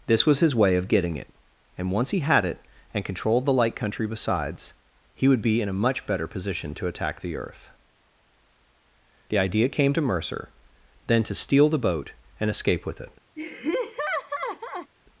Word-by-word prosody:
This 115 -1 +5
was 150 -3 +5
his 160 -6 +4
way 100 -5 +5
of 90 +1 -1
getting 85 -5 +2
it, 65 - -11 0.4
and 90 0 -3
once 120 +7 0
he 195 - +1
had 140 - +4
it, 85 - -4 0.3
and 100 -2 -3
controlled 110 +6 0
the 140 - +3
Light 120 -3 +2
Country 105 +1 -3
besides 110 0 -2 0.4
he 135 - +1
would 130 -4 +5
be 115 +1 +2
in 105 - -2
a - - -4
much 125 +7 0
better - - -2
position 75 - -5
to 90 - -4
attack 90 - -5
the - - -6
earth. - - -11 1.6
The 105 - +2
idea 110 +6 +2
came 140 -1 +2
to 165 - +1
Mercer 90 - -3 0.6
then 115 -1 +4
to - - -5
steal 145 +2 +5
the 155 -1 +1
boat 85 - -2 0.3
and 105 0 0
escape - - +1
with - - -8
it. - - -13
110 Hz, 175 wpm, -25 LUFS, 95-130 Hz, 1.6 s, This